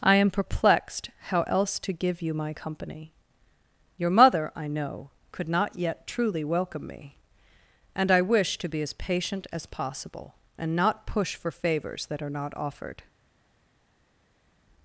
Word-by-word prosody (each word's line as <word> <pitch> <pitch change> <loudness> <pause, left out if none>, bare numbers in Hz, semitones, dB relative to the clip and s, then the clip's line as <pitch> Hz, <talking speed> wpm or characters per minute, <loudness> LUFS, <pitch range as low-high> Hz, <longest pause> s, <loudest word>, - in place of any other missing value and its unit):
I 195 +1 +8
am 200 0 +6
perplexed 195 +1 +2 0.2
how 175 -3 +3
else 195 +3 +1
to 190 - -4
give 180 0 -2
you 160 -1 -1
my 155 0 -4
company: 155 0 -10 0.8
your 175 0 0
mother, 205 -8 +8
I 150 -2 -6
know, 145 -2 -5 0.2
could 180 -3 -6
not 175 +6 +1
yet 170 -2 -3
truly 215 -10 -1
welcome 170 0 -2
me; 140 -1 -14 0.8
and 190 -1 +2
I 180 -1 +8
wish 200 -1 +2
to 175 - -4
be 155 -1 -4
as 145 - -4
patient 185 +1 -3
as 165 -2 -6
possible, - - -8 0.2
and 165 0 -3
not 205 +5 +2
push 200 -7 -1
for 170 - -5
favors 160 -3 -2
that 150 0 -5
are 145 - -5
not 145 0 -6
offered. 145 -1 -8
170 Hz, 155 wpm, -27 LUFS, 155-190 Hz, 0.8 s, I